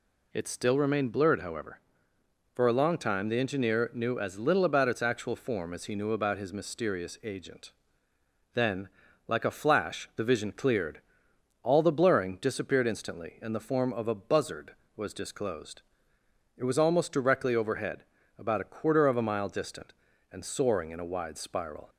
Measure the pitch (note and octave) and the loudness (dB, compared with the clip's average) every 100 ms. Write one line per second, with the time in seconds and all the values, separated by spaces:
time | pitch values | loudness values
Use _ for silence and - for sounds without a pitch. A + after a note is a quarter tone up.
0 | _ _ _ A2+ - - B2 C3+ C#3+ C#3+ | _ _ _ -8 -6 -2 0 2 2 0
1 | C3 A#2+ D#3+ A2+ F2 D#2 C#2+ - _ _ | 0 2 2 2 -2 -10 -12 -18 _ _
2 | _ _ _ _ _ - B2 A#2+ D#3 F3 | _ _ _ _ _ 2 2 4 2 2
3 | A#2 F#2+ G#2+ A#2 C3 C#3+ A#2 A2 A#2 A#2+ | 0 0 0 0 0 0 2 2 0 -2
4 | A#2 B2 G2 F#2+ B2 F#3+ F3+ C#3+ C3 A2+ | -2 -2 -6 -2 2 4 4 4 2 2
5 | A#2+ A#2 - A2 - G#2+ E2+ F2 - G#2 | -2 -2 -4 -6 -4 -4 -4 -8 -6 -4
6 | G#2+ A2 G#2 G2 F#2+ G2 - - A2+ F#2 | -2 0 0 -2 -6 -8 -10 -4 -4 -2
7 | E2+ - A2 G2 D#2 D#2 - _ _ _ | -6 -10 -10 -10 -12 -18 -20 _ _ _
8 | _ _ _ _ _ B2 A2+ F#2 G2 _ | _ _ _ _ _ 0 2 0 -8 _
9 | - _ - A2+ A#2 - D3+ C#3 E2 - | -20 _ -4 0 0 0 4 4 2 -8
10 | - - A2+ A#2+ G#2 - C3+ A2 D#2+ C#2+ | -10 -4 2 2 2 0 2 2 0 -8
11 | _ _ _ _ _ _ A2+ D3 E3 D3 | _ _ _ _ _ _ 2 4 4 4
12 | F3+ C3+ F#2+ F#2 C3+ - D#2+ C3+ A#2 G#2 | 4 4 2 -2 -2 -2 0 2 2 -2
13 | - E2+ E2 - A2+ A2 - C3 B2+ A#2 | -8 -10 -12 -12 -6 -6 -2 -2 0 -2
14 | A2 G#2+ - D3+ A2 D#2 C#2+ - _ - | -4 -4 2 2 2 -10 -14 -20 _ -8
15 | G2+ - F#2+ - G2+ D#2+ - - _ _ | -8 -6 -10 -6 -6 -6 -12 -20 _ _
16 | _ _ _ _ _ - B2+ B2+ D#3+ F3 | _ _ _ _ _ -6 0 4 4 4
17 | D#3+ D3 B2+ C3 C3 A#2 A2 G2+ G2+ D#2 | 2 0 2 2 2 0 0 -2 -4 -8
18 | _ _ _ - G2+ G#2+ F#2+ - D#3 D#3 | _ _ _ -8 -2 -2 -2 -2 2 6
19 | C#3+ A#2+ A2 G#2 G2+ G2 F2 - - _ | 6 4 0 0 -2 -4 -6 -10 -18 _
20 | _ _ _ F#2+ - - B2+ G2+ D#2+ E2 | _ _ _ -14 -10 0 2 2 -2 -8
21 | F2 F2+ E2 D#2 - F#2+ E2 D2+ - | -6 -6 -6 -10 -8 -6 -6 -12 -16